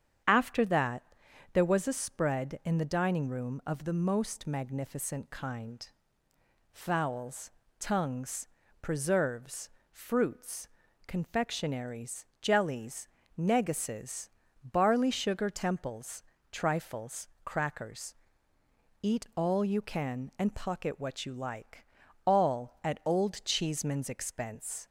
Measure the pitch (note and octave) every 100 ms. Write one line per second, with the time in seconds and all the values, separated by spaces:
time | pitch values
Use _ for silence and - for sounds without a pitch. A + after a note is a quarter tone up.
0 | _ _ - A3 B3 - G#3+ E3 B2+ B2
1 | _ _ - - - F3+ F3 G3 C4 C4
2 | - - D3+ C3 C3+ D#3 - E3 D3+ F3
3 | F#3 F3 C3+ B2+ B2 C3+ - D3 D3+ E3+
4 | F#3 G3+ A3+ - - C#3 B2+ C3+ C3+ C#3
5 | - C#3 - - C3+ A#2+ A2+ A#2+ - _
6 | _ _ _ _ _ _ _ - - E3
7 | D3 B2 B2 - - _ _ _ - G3+
8 | D3+ B2+ C3 - - _ _ _ - D3+
9 | C#3+ F#3+ C#3+ A#2+ B2+ - - - _ -
10 | - A#3+ F3+ - - - - _ _ _
11 | - F3+ E3 A3+ A#3 - D#3 B2+ B2 A#2
12 | A#2+ - - _ - G#3 F3+ B2 A2+ -
13 | - _ _ - E3+ A#3+ F#3+ D3+ - A2
14 | C3 - - _ _ _ C3 F3+ G3 A#3+
15 | C4 - - F#3+ G#3 - F3+ F#3 C3 A2+
16 | B2 - - _ _ - D#3+ D#3+ - A#2
17 | A2+ - - _ - D#3+ D3 - A2+ -
18 | - - _ _ _ _ _ _ _ _
19 | G3+ A3+ - - E3+ F#3+ G3+ G#3 G#3 F3+
20 | C#3 B2 C3 - G3+ - - F3+ D#3+ -
21 | C#3 - C3+ B2+ C3 A2+ - - _ _
22 | - _ - G3 E3 B2 B2 _ D#3+ -
23 | D#3 F3+ G3+ - - - D#3+ D3+ D3+ C#3
24 | C3+ B2 - - A2+ A2 - - -